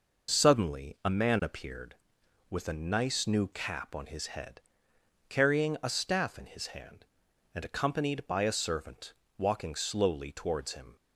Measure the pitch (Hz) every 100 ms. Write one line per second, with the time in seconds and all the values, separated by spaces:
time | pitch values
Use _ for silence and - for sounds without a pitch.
0 | _ _ - - 151 127 85 69 69 -
1 | 98 95 113 113 82 - 69 64 60 -
2 | _ _ _ _ _ 90 - 78 85 110
3 | 127 - - 107 98 - - 85 - 78
4 | 71 76 - - - - _ _ _ _
5 | _ _ _ - 139 147 156 151 127 -
6 | - 185 156 - 69 85 - - - -
7 | - _ _ _ _ - - - 139 143
8 | 143 139 - 92 107 - - 80 71 67
9 | - _ _ - 95 104 85 76 - 104
10 | 98 76 71 - 92 78 67 - 60 -
11 | _